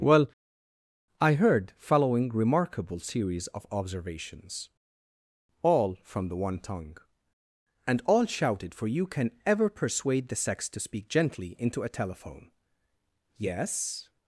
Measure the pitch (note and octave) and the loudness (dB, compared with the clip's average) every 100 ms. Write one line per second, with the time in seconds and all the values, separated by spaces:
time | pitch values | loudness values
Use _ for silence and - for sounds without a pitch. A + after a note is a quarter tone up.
0 | C3+ D3+ C#3+ _ _ _ _ _ _ _ | 6 6 4 _ _ _ _ _ _ _
1 | _ _ D#3 D3+ A3+ B2+ F#2+ _ - D3+ | _ _ 2 6 6 4 0 _ 2 4
2 | C3+ A#2+ B2+ A2 A2+ D#3 F3 - D#2+ F2 | 4 2 2 2 4 4 2 -4 -6 -8
3 | - B2 F#2+ F2 - - - G2+ F#2+ F2+ | -4 -2 -2 -2 -6 -12 -6 -4 -4 -6
4 | F2 E2 - - F#2 - - _ _ _ | -8 -10 -12 -14 -14 -14 -14 _ _ _
5 | _ _ _ _ _ _ E3 D#3+ G2+ F#2 | _ _ _ _ _ _ 2 4 2 -2
6 | - G#2 F#2 F2+ G2 F#2 - F#2 D#2 D#2+ | -8 -6 -4 -2 -2 -4 -6 -10 -10 -18
7 | _ _ _ _ _ _ _ _ - B2 | _ _ _ _ _ _ _ _ -2 0
8 | - A3 A#3 - C#3+ G2+ F2 - A2 C#3+ | 4 2 2 0 0 0 -6 -6 -2 -2
9 | F#3 D3 A#2 _ - G#3 G#3+ - B2+ - | -2 0 -2 _ 0 2 0 0 -4 0
10 | C#3 C3 B2+ G#2 - G2 - G#2 - G#2+ | 0 0 -2 -4 -4 -4 -6 -8 -8 -8
11 | - D#3 D#3+ - F2+ - A#2+ B2+ A#2 - | 0 0 2 -2 -10 -2 -2 -2 -6 -4
12 | G2 F#2 - C#2 - _ _ _ _ _ | -6 -6 -14 -16 -20 _ _ _ _ _
13 | _ _ _ _ G2+ F2+ F#3+ - - - | _ _ _ _ -4 -2 -4 -4 -6 -8
14 | - _ | -14 _